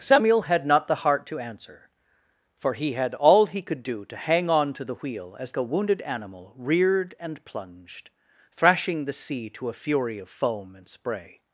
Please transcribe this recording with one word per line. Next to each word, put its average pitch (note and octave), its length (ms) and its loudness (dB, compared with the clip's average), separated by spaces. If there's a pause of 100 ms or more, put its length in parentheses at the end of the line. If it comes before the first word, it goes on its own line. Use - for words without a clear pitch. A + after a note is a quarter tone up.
Samuel A3+ 420 4
had E3 220 0
not D3 220 4
the D#3 80 2
heart C#3+ 320 0
to D#3 100 -10
answer, A#2 520 -14 (680)
for C3+ 160 -2
he C#3 200 -4
had B2 200 -2
all F3 320 8
he F#3 160 -6
could C#3+ 220 -6
do A2+ 220 -6
to - 100 -14
hang E3+ 340 0
on D3+ 240 2
to C3+ 100 -10
the B2 120 -6
wheel G#2 440 -10
as C3 160 -8
a C3 80 0
wounded F#3+ 380 0
animal, G2 560 -10
reared F3+ 600 0
and D#3+ 280 -10
plunged, F2+ 640 -14 (420)
thrashing E3+ 540 2
the C3+ 80 -4
sea A#2+ 340 -6
to A#2+ 220 -8
a A2+ 40 -8
fury B2+ 440 -2
of F#2+ 100 -12
foam G2+ 480 -4
and F#2 140 -20
spray. F#2 500 -8 (140)